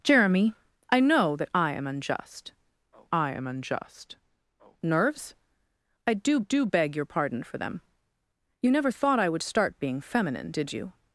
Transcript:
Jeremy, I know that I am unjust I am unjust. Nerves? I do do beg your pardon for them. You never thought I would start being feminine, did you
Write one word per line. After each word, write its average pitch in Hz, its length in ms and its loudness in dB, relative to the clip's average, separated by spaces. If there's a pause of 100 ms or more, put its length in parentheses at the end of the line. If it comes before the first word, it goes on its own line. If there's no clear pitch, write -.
Jeremy, 214 500 6 (360)
I 254 100 4
know 254 360 4
that 151 180 -6
I 160 200 2
am 139 120 -6
unjust - 680 -6 (580)
I 151 220 0
am 131 120 -6
unjust. - 720 -8 (640)
Nerves? 180 520 -2 (720)
I 233 80 2
do 285 260 0
do 269 280 -2
beg 156 300 0
your 147 100 -4
pardon 139 380 -4
for - 140 -12
them. 104 240 -8 (800)
You 247 100 2
never 277 180 2
thought 269 300 0
I 180 100 2
would 165 140 -4
start - 340 -2
being 135 240 -6
feminine, 151 500 -4
did 151 220 -6
you 113 220 -10 (220)